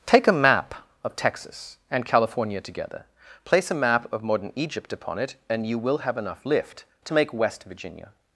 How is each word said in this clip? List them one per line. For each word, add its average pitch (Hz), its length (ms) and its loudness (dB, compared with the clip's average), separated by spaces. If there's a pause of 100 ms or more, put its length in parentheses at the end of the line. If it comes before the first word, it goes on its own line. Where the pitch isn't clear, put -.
Take 262 220 6
a 208 60 6
map 135 420 4 (280)
of - 120 -6
Texas - 640 -4 (120)
and 127 160 -2
California 110 560 0
together, - 440 -10 (400)
place 185 260 2
a 185 40 0
map 120 360 2
of 110 120 -6
modern 107 320 -2
Egypt - 380 -4
upon 87 260 -8
it 131 160 -6 (140)
and 113 160 -2
you 113 120 -2
will 127 220 -2
have 131 180 -4
enough 98 280 -8
lift - 400 -2 (200)
to - 80 -6
make 151 200 2
West 113 300 -2
Virginia. 87 460 -16 (260)